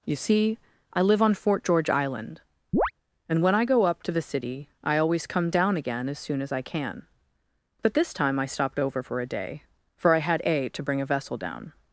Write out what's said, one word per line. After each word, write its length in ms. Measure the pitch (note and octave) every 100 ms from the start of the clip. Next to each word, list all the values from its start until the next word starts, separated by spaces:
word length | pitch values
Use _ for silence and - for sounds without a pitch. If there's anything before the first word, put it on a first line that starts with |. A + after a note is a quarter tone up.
"You 100 | -
see, 420 | D3 - G#3+ G#3+ A3+ _ _ _
I 100 | -
live 180 | F#3+ G#3
on 140 | A3
Fort 280 | G#3 G#3+ G3
George 260 | - E3 D#3+
Island, 520 | C#3 C#3 A#2+ - D#3+ _ _ _ - - _ _ _ -
and 140 | E3
when 140 | F3+
I 100 | G#3
go 200 | A#3+ B3+
up 180 | F#3 E3
to 80 | -
the 100 | E3
city 480 | - C#3 B2 C3 D3 _
I 160 | - D3+
always 260 | D#3+ E3+
come 240 | - F3+ E3+
down 260 | F3 F#3+
again 320 | F3+ C3 A#2+ C3
as 120 | C#3+
soon 240 | - C#3
as 100 | C3+
I 80 | C3
can; 460 | - D#3+ B2+ - - _ _ _ _ _ _ _
but 140 | -
this 180 | D4 E4+
time 260 | - C#3+ C3+
I 80 | C3+
stopped 320 | - C3+ -
over 240 | C3+ C3
for 220 | B2+ B2
a 60 | B2
day, 380 | A2 F#2+ D3+ _ _ _ _
for 160 | F3
I 60 | D#3+
had 200 | D#3 E3 -
a 240 | D3+ B2+
to 120 | -
bring 200 | C#3+ C#3
a 40 | C#3
vessel 300 | C#3 - A#2+
down. 380 | F2 A#1 A1 _ _